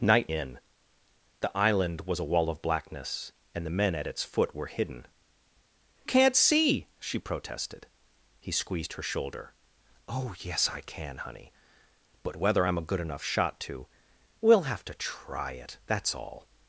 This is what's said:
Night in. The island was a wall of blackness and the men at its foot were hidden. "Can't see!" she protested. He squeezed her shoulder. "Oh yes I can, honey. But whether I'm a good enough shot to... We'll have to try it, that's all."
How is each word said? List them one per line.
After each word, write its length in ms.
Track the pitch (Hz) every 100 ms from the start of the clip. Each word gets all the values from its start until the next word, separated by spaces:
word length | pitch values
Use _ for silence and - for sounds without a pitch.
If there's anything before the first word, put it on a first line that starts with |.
Night 280 | 101 113 -
in. 280 | 80 71 - _ _ _ _ _ _ _ _
The 80 | -
island 480 | 98 107 101 90 82 85
was 120 | 90
a 60 |
wall 260 | 76 85 82
of 100 | 80
blackness 720 | 82 80 - 76 67 - - _ _
and 100 | 85
the 140 | 80 90
men 160 | 101
at 120 | 80 73
its 180 | -
foot 280 | - - -
were 140 | 76 73
hidden. 400 | - 92 60 - _ _ _ _ _ _ _ _ _
"Can't 300 | - 254 262
see!" 520 | 254 - 302 311 110 - _
she 220 | - 110
protested. 680 | - 80 - - - - - _ _ _ _ _
He 140 | -
squeezed 400 | - - 87 76
her 100 | -
shoulder. 500 | - 82 69 55 - _ _ _ _ - -
"Oh 280 | 127 127 90
yes 300 | 90 82 -
I 100 | 73
can, 360 | - - 76 65
honey. 340 | - 55 53 _ _ _ _ _ _ _
But 140 | - 87
whether 280 | 98 98
I'm 140 | 90 87
a 100 | 82
good 120 | 92
enough 240 | 82 73
shot 360 | - - 85 -
to... 260 | - 67 - _ _ _ _ _
We'll 280 | 220 220 143
have 140 | 117
to 100 | -
try 600 | - - - - 69 69
it, 240 | 65 62 - -
that's 260 | 104 -
all." 320 | 65 53 - - _